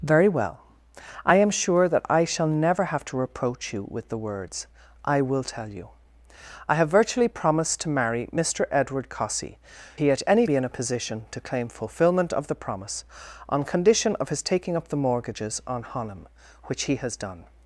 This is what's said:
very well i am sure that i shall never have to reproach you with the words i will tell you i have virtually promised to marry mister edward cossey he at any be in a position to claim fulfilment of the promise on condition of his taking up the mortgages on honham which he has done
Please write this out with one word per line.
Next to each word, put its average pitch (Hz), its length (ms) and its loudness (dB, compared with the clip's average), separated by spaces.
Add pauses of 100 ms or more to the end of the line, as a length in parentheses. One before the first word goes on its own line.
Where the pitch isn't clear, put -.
very 156 240 6
well 127 340 0 (640)
i 170 80 8
am 208 160 6
sure 180 360 2
that 165 220 2
i 165 160 4
shall 165 220 -2
never 160 380 2
have 156 200 -4
to - 120 -6
reproach 127 540 -4
you 101 160 -6
with 113 220 -8
the 113 80 -4
words 104 480 -8 (400)
i 143 160 2
will 135 220 0
tell 113 260 -10
you 101 200 -14 (800)
i - 60 2
have 156 160 4
virtually 226 380 4
promised 160 540 0
to 170 80 -4
marry 120 420 0
mister - 400 -2
edward 135 380 0
cossey - 500 -6 (360)
he 143 160 2
at 131 160 2
any 226 180 6
be 151 120 2
in 127 100 2
a - 100 -8
position 117 540 -4
to - 100 -10
claim 120 300 -4
fulfilment 175 640 0
of 147 140 -2
the 151 80 -2
promise 98 500 -10 (420)
on 143 160 0
condition 196 520 4
of - 120 -4
his 151 140 -4
taking 180 340 -2
up 165 140 -4
the 147 120 0
mortgages 120 640 -2
on 123 160 -6
honham 104 460 -8 (360)
which - 180 -4
he 143 140 0
has 120 200 -6
done 92 300 -10 (200)